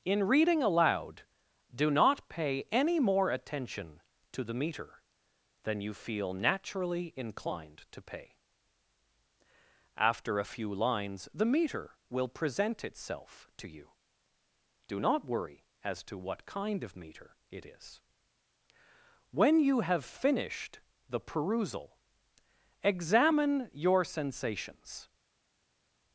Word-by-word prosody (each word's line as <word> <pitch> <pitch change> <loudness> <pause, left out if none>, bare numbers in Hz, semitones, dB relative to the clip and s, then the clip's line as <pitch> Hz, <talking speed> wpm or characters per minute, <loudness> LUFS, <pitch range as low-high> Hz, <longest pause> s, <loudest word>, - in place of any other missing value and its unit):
In 200 +2 +2
reading 305 - +5
aloud 170 -6 +3 0.5
do 150 +5 +2
not 210 - +5
pay 140 -4 -2
any 310 +8 +3
more 195 -7 +4
attention 120 - -6 0.3
to 130 - -4
the 115 0 -6
metre 145 +6 -5 0.6
than 110 -1 -3
you 105 +1 -5
feel 100 -3 -4
naturally 175 - -1
inclined 85 -10 -8
to - - -14
pay. - - -14 1.6
After 110 -2 +2
a 100 - -1
few 110 -3 -6
lines 100 -3 -2
the 215 - +2
metre 300 +6 0
will 130 0 -1
present 185 - -2
itself - - -9
to - - -11
you. 75 -2 -18 1.0
Do - - -5
not - - +2
worry 70 - -5 0.2
as - - -5
to - - -10
what 95 +1 -7
kind 200 - -4
of 95 - -13
metre 80 -4 -17 0.2
it - - -12
is. - - -18 1.3
When 265 - +6
you 275 -5 +5
have 170 - 0
finished 275 - -1 0.3
the - - -3
perusal, 205 +8 -3 0.9
examine 250 - +4
your 180 +5 +4
sensations... 140 - -6
160 Hz, 115 wpm, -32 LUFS, -, 1.6 s, When